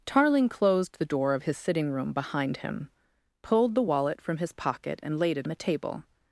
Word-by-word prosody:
Tarling 280 -2 +5
closed 190 -4 +2
the 160 - -1
door 140 -2 +1
of 135 - -5
his 150 -2 -3
sitting 160 -5 0
room 135 -1 -3
behind 140 0 -2
him, - - -7 0.5
pulled 225 0 +3
the 255 -2 +3
wallet 145 -3 0
from 170 -1 -3
his 170 0 -4
pocket - - -4
and 155 +1 -3
laid 170 -3 +2
it 140 - -4
the 160 - -5
table. 165 -4 -4
160 Hz, 200 wpm, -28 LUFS, 145-195 Hz, 0.5 s, Tarling